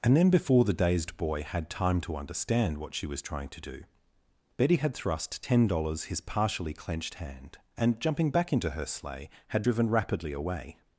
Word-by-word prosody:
And 125 +4 +7
then, 180 +3 +7
before 135 -9 +6
the 100 - +2
dazed 85 0 +1
boy 80 -5 -3
had 80 +1 -5
time 90 -1 0
to 80 -2 -6
understand 80 - -1
what 75 - -9
she - - -3
was 70 -1 -5
trying 70 -2 -7
to - - -14
do, - - -11 0.7
Betty 150 +8 +5
had 150 -3 -1
thrust 80 -9 -4
ten 120 -2 +5
dollars 80 -4 -2
his - - -4
partially 105 -7 -2
clenched 80 +1 -6
hand 70 -6 -12 0.2
and 115 -1 +2
jumping 155 +3 +1
back 175 0 +1
into 100 - +1
her 75 +1 -5
sleigh - - -7 0.2
had 110 - 0
driven 115 0 +2
rapidly 100 -9 0
away. 75 0 -6
90 Hz, 190 wpm, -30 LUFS, 80-120 Hz, 0.7 s, And